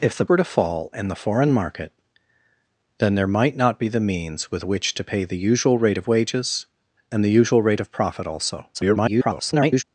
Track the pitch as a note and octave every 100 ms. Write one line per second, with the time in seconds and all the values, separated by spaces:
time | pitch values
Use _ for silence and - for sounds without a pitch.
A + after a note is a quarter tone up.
0 | - - F#3+ F3+ F3 - E2+ E2 D#2+ A2+
1 | G2 F2 A2 A2 D3 B2 E2+ - D#2 _
2 | _ _ _ _ _ _ _ _ _ _
3 | G#2+ G2+ G2 G#2 C3+ C3+ B2 A2 A2+ A#2
4 | G#2 F2+ E2 D#2 - F2+ F#2 F#2+ - -
5 | - G#2 F#2 F2+ G2 A#2+ C3+ B2 A2+ F#2+
6 | G#2 A2+ A2+ B2+ B2 - - _ _ _
7 | _ A2 G#2 A2 A#2 A#2+ G#2+ G#2+ G#2 -
8 | G2 - F2+ D#2 - D2 - - F#2 G#2
9 | G#2+ A2 B2 D#2+ - D#3 D#3+ C3 -